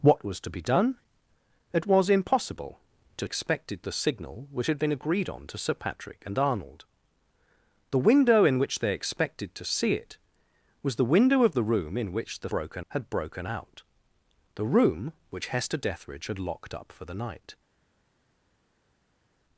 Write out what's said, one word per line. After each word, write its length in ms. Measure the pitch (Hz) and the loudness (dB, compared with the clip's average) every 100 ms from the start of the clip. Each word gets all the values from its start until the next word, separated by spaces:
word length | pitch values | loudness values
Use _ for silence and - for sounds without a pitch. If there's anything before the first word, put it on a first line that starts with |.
What 240 | 143 143 | 8 6
was 140 | 104 90 | 0 -6
to 80 | - | -8
be 140 | 87 | -6
done? 320 | 80 139 240 262 _ _ _ _ _ _ _ | 0 2 2 -2 _ _ _ _ _ _ _
It 120 | 170 | -2
was 240 | 202 190 185 | 4 4 6
impossible, 720 | 196 - 262 - - 69 - _ _ _ - | 2 4 0 0 -10 -12 -14 _ _ _ -10
to 100 | |
expected 640 | 101 - - 151 - 98 | -8 -6 -4 -4 -4 -8
the 100 | - | -6
signal 540 | - 156 120 71 87 139 | -2 -2 -4 -12 -12 -8
which 160 | 135 143 | -4 -2
had 100 | 147 | 0
been 140 | 151 | 0
agreed 360 | 143 151 196 180 | -2 -2 -2 -2
on 200 | 65 71 | -8 -12
to 100 | - | -6
Sir 160 | - | -4
Patrick 480 | - - - - - | -4 -6 -8 -14 -12
and 140 | - 104 | -6 0
Arnold. 480 | 143 113 69 71 - _ _ _ _ _ _ _ _ _ _ | 0 0 -6 -16 -20 _ _ _ _ _ _ _ _ _ _
The 80 | 135 | 2
window 480 | 156 277 240 220 175 | 6 6 6 6 6
in 140 | 127 | 4
which 180 | 135 - | 0 0
they 160 | 110 | -2
expected 640 | 92 - - 151 - 98 - | -2 -6 -2 -4 -2 -10 -8
to 80 | |
see 300 | - - 233 | -6 -2 0
it 240 | 127 - - _ _ _ _ _ _ | 0 -4 -20 _ _ _ _ _ _
was 100 | 139 | -4
the 180 | 120 120 | 0 4
window 320 | 170 254 269 | 6 6 6
of 100 | 233 | 4
the 100 | 131 | 4
room 340 | 107 110 78 104 | 2 2 0 -4
in 140 | 101 | -2
which 300 | 95 - - | -4 -6 -8
the 80 | 98 | -4
broken 380 | 95 78 - - | -4 -4 -10 -6
had 200 | 143 110 | -6 -2
broken 380 | 98 80 - 92 | -4 -4 -6 -6
out 360 | 110 - - _ _ _ _ _ _ _ | -8 -10 -20 _ _ _ _ _ _ _
the 100 | - | -6
room 460 | 107 196 254 80 113 - _ | 2 4 4 0 -8 -10 _
which 160 | 92 - | -10 -4
Hester 280 | 123 - | -4 -4
Dethridge 520 | 147 107 85 - 71 - | -2 -2 -6 -10 -12 -8
had 120 | 95 | -6
locked 340 | 90 80 - | -6 -6 -10
up 200 | - - | -12 -12
for 100 | - | -18
the 120 | 90 | -12
night. 400 | 92 117 87 - - _ _ _ _ _ _ _ _ _ _ _ _ _ _ _ _ _ _ _ | -8 -8 -10 -18 -20 _ _ _ _ _ _ _ _ _ _ _ _ _ _ _ _ _ _ _